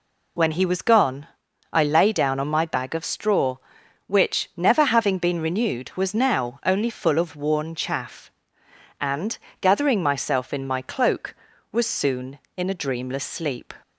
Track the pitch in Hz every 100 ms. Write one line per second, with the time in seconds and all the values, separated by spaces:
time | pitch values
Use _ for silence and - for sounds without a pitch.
0 | _ _ _ - 160 160 185 180 - 226
1 | 139 135 151 _ _ _ _ 165 151 156
2 | 202 202 135 135 143 156 165 131 131 165
3 | - - 214 190 131 127 _ - _ _
4 | - 196 170 - - - 185 247 269 233
5 | 208 185 175 175 160 185 190 123 131 -
6 | 185 214 262 165 123 127 - 190 226 -
7 | 170 147 170 147 147 151 156 165 - 147
8 | 123 - - _ _ _ _ - - _
9 | 143 139 202 - - _ 185 202 285 214
10 | 156 139 - 135 - 139 135 131 - -
11 | 233 135 - - - _ _ 226 233 -
12 | 143 127 131 139 _ - 180 185 139 123
13 | 127 135 - - 160 123 - - _